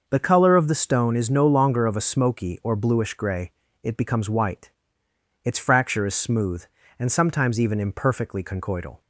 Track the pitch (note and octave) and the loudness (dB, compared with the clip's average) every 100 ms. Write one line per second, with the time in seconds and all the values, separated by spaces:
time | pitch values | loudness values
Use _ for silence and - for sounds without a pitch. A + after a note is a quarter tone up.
0 | _ C3+ - F3+ F#3 F3+ D#3 D#3 - B2+ | _ -4 4 6 8 6 4 -2 0 0
1 | A#2+ A#2 A#2 C#3 D3 C#3 C3+ A#2+ A2+ G#2 | 2 0 0 2 4 4 2 2 0 -2
2 | - - B2+ A#2+ F2+ F2 A#2 G#2+ A#2 A#2 | -4 0 0 -2 -8 -6 -4 -2 0 0
3 | G#2+ - G#2 F2+ F2+ _ _ _ A2+ A2 | -2 -4 -4 -4 -6 _ _ _ -8 -4
4 | B2 A#2 G#2 A2+ G#2 F2 - _ _ _ | -2 -2 -2 -2 -2 -4 -16 _ _ _
5 | _ _ _ _ B2 - - B2+ B2 A2 | _ _ _ _ -6 -4 2 2 2 -4
6 | G2+ - - A2+ G2 F2 - _ _ _ | -4 -4 -4 -2 -2 -6 -12 _ _ _
7 | B2 - E3+ D#3 B2+ A2 A2+ G#2+ G2+ - | -4 0 -2 0 -2 0 0 0 -4 -2
8 | C3+ - A2+ G2 F2+ F#2+ G2 F#2 D#2+ A1+ | -2 -2 -6 -6 -8 -8 -6 -8 -8 -16